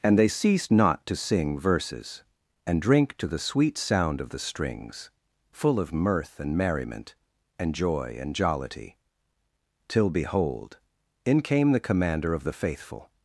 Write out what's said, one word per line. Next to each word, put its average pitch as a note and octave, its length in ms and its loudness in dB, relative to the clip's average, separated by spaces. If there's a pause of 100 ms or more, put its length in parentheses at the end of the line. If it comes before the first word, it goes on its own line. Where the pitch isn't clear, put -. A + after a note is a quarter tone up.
And G#2 140 6
they A2 100 6
ceased F#3+ 460 2
not G#2+ 340 4
to F2+ 100 -4
sing D2 440 -2
verses D2+ 640 -2 (420)
and E2+ 160 0
drink C#3 360 2
to G2 100 -4
the D#2 120 -4
sweet - 380 -2
sound D#2+ 440 0
of B1 80 -8
the D#2+ 100 -10
strings, A#1 720 -8 (420)
full C3+ 280 0
of D#2 120 -4
mirth E2+ 480 0
and D2 160 -4
merriment C2 600 -4 (420)
and E2 180 -2
joy D2 440 -2
and C#2+ 140 -6
jollity C2+ 600 -4 (960)
till G#2+ 200 2
behold! D2+ 680 -2 (480)
in C#3+ 160 4
came C#3+ 300 2
the B2 80 2
Commander E2 540 0
of D#2 100 -4
the D2+ 80 -4
Faithful. - 600 -8 (140)